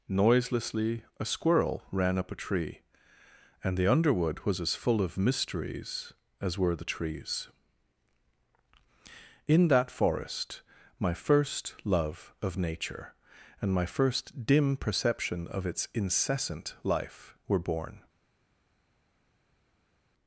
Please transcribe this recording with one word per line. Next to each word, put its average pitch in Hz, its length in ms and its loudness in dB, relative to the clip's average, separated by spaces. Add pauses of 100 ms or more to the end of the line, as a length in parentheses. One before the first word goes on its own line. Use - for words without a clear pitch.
Noiselessly 113 960 2 (160)
a - 60 -4
squirrel 117 640 0
ran 92 260 2
up 92 140 -4
a - 100 -10
tree, - 400 -4 (800)
and 92 140 0
the 92 100 2
underwood 107 540 2
was 92 180 -2
as 85 160 -4
full 113 260 0
of 90 160 -2
mysteries - 960 -4 (280)
as 92 160 -2
were 90 180 2
the 78 100 -10
trees. - 640 -6 (2000)
In 170 200 6
that 127 240 4
forest - 720 -2 (380)
my 90 140 2
first - 600 0 (100)
love 82 560 -2
of 90 160 -2
Nature - 560 -4 (480)
and 98 120 2
my 90 120 2
first 131 600 -2
dim 139 320 4
perception - 720 -2
of 95 180 -4
its - 260 -4
incessant 101 880 -2
life - 520 -4 (120)
were 98 120 2
born. 82 440 -4 (2250)